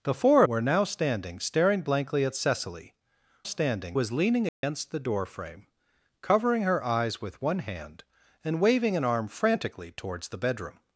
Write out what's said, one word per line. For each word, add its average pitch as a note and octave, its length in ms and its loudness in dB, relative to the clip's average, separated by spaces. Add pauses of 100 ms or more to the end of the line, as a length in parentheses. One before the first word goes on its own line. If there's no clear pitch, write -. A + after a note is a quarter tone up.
The C#3 120 0
four C4+ 320 8
were A2+ 140 0
now D3+ 220 2
standing G#2 560 -2
staring F#3 440 0
blankly C#3 420 0
at C3 100 -4
Cecily, F2+ 600 -4 (460)
standing G#2+ 560 -2
was A#2+ 180 0
leaning G#3+ 340 2
against - 460 -6
the D#3 80 -6
door G#2+ 260 -2
frame E2 420 -12 (560)
covering A3+ 400 4
her F3+ 200 2
eyes A#2 380 0
with G2 200 -10
one E3 200 0
hand D#2+ 420 -10 (400)
and D#3+ 180 -2
waving A3 360 2
an C#3+ 80 0
arm A#2 240 0
frantically B2 640 -2
towards F2+ 360 -8
the - 80 -8
bedroom. G2 440 -4 (160)